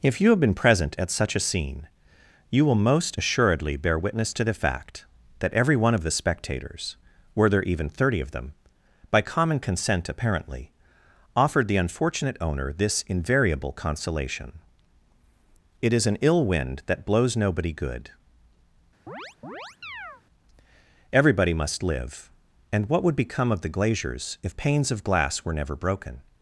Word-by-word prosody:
If 135 -3 +2
you 215 +4 +7
have 225 - +6
been 100 - +3
present 90 - +4
at 90 0 -3
such 105 +2 0
a - - +2
scene, 75 -7 -2 0.6
you 140 +5 +4
will 145 - +4
most 135 - +2
assuredly 75 -2 +2
bear 80 +3 0
witness 110 +4 -2
to 115 - -1
the 115 - +1
fact, 70 -10 -4 0.4
that - - -1
every 125 +8 +4
one 115 -1 +3
of 100 -8 0
the 80 - -2
spectators, - - -4 0.4
were 110 0 +5
there 100 -2 +2
even 80 -4 -3
thirty 80 - +1
of - - -9
them, 65 +4 -10 0.6
by - - +6
common 165 -3 0
consent 90 -4 -1
apparently, 110 -9 -4 0.6
offered 140 -4 +3
the 100 -1 +1
unfortunate 135 - -1
owner 70 -4 -4
this 105 +6 0
invariable 95 - +1
consolation 75 -2 -5 1.3
"It 115 - +2
is 120 -1 +3
an 105 0 +1
ill 160 +3 +4
wind 70 - -2
that - - -2
blows 115 +4 +2
nobody 90 -6 -1
good. 65 -5 -8 3.0
Everybody 130 - +5
must 75 -2 -3
live, 75 -10 -5 0.4
and 105 +3 -1
what 170 - +2
would 170 -4 +3
become 125 -2 -1
of 105 -6 -1
the 80 - -6
glaziers 95 - -2
if - - -7
panes 145 -2 +1
of 105 -5 -4
glass 90 -8 0
were 85 - -4
never 75 -3 -5
broken?" 90 -9 -5
100 Hz, 150 wpm, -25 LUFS, 80-120 Hz, 3.0 s, you